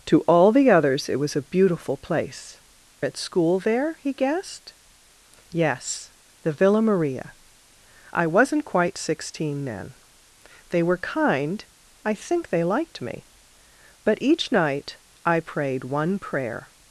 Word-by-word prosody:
"To 160 - +5
all 175 +5 +7
the 275 +1 +6
others 145 -3 +4
it - - -1
was 145 +1 -2
a 150 - -1
beautiful 180 +4 +1
place, - - -6 0.4
At - - -4
school 180 0 +1
there?" 250 - 0
he 280 -3 -5
guessed. 290 +9 -4 0.8
"Yes, - - -2 0.3
the 160 - -1
Villa 195 +8 +4
Maria. 165 - 0 0.8
I 170 0 +1
wasn't 265 - +3
quite 175 -7 0
sixteen 150 -2 -5
then. 100 -9 -10 0.8
They 175 - +1
were 180 +1 +1
kind. 200 - -1 0.4
I 215 0 0
think 340 - -4
they 170 -2 +1
liked 250 - -2
me. - - -10 0.8
But 215 0 +2
each 315 - +2
night 155 - 0 0.3
I 170 -1 +3
prayed 140 -5 -4
one 150 +9 -2
prayer. 140 -8 -7
175 Hz, 135 wpm, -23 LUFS, 150-220 Hz, 0.8 s, all